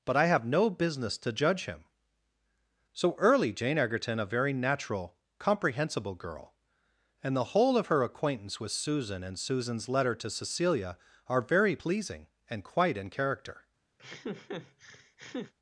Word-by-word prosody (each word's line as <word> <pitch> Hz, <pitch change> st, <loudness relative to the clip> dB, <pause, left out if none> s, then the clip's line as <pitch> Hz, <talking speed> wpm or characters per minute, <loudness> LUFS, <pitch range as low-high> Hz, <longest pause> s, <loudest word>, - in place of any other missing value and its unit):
But 130 Hz, +2 st, 0 dB
I 150 Hz, -, +7 dB
have 165 Hz, -8 st, +4 dB
no 195 Hz, -, +4 dB
business 165 Hz, -, -2 dB
to 120 Hz, -, -3 dB
judge 155 Hz, -, +1 dB
him -, -, -10 dB, 1.1 s
so 175 Hz, -1 st, +1 dB
early 210 Hz, -, +5 dB
Jane 130 Hz, +8 st, -1 dB
Egerton 115 Hz, -3 st, 0 dB
a 110 Hz, -, -1 dB
very 125 Hz, +7 st, 0 dB
natural, 125 Hz, -9 st, -2 dB, 0.2 s
comprehensible 155 Hz, -, 0 dB
girl, 85 Hz, -, -13 dB, 0.7 s
and 135 Hz, -1 st, -1 dB
the 125 Hz, -, -2 dB
whole 245 Hz, +4 st, +6 dB
of 220 Hz, -, +1 dB
her 155 Hz, -6 st, +4 dB
acquaintance 120 Hz, -6 st, -4 dB
with 105 Hz, -3 st, -6 dB
Susan 120 Hz, -12 st, -2 dB
and 95 Hz, -1 st, -9 dB
Susan's 120 Hz, -1 st, -3 dB
letter 130 Hz, -1 st, +2 dB
to 110 Hz, 0 st, -8 dB
Cecilia 100 Hz, -, -1 dB, 0.3 s
are 130 Hz, +1 st, +2 dB
very 185 Hz, -, +4 dB
pleasing 165 Hz, -, -5 dB, 0.2 s
and 105 Hz, -6 st, -8 dB
quite 175 Hz, -4 st, +1 dB
in 100 Hz, -1 st, -8 dB
character. 135 Hz, +6 st, -4 dB
130 Hz, 140 wpm, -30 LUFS, 110-170 Hz, 1.1 s, I